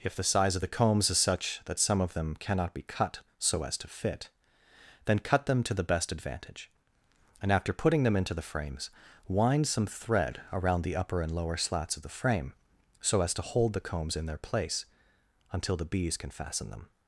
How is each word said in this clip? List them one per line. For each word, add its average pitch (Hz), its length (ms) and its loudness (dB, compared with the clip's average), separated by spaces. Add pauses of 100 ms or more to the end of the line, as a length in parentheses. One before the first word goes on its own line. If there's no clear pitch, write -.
If - 120 -6
the 95 80 -4
size 95 320 4
of 92 80 0
the 92 80 -2
combs 107 420 4
is 90 60 2
such, - 480 2
that - 140 -6
some 101 220 4
of 90 120 0
them 78 260 -2
cannot 92 340 -2
be 69 100 -8
cut - 360 -2 (180)
so - 260 0
as - 160 -4
to - 80 -12
fit, - 420 -6 (800)
then 104 120 4
cut - 280 2
them 127 180 2
to 104 100 -2
the 92 80 0
best 85 300 0
advantage, - 580 -10 (720)
and 101 80 2
after 98 220 4
putting 156 320 4
them 107 100 6
into 92 200 2
the 82 140 -6
frames, 73 420 -6 (360)
wind 127 400 4
some 107 200 0
thread 92 540 0 (120)
around 90 300 2
the 87 120 -2
upper 90 260 -2
and 80 120 -2
lower 82 240 -2
slats - 400 -2
of - 60 -16
the 85 120 -12
frame, 90 380 0 (480)
so 101 200 2
as 85 140 0
to - 60 -4
hold 117 320 0
the 98 80 -2
combs 80 340 -4
in 80 120 -4
their 76 100 -6
place, - 480 -4 (680)
until 92 260 -2
the 82 80 -4
bees 85 320 0
can 69 140 -10
fasten - 380 -8
them. 53 200 -14 (180)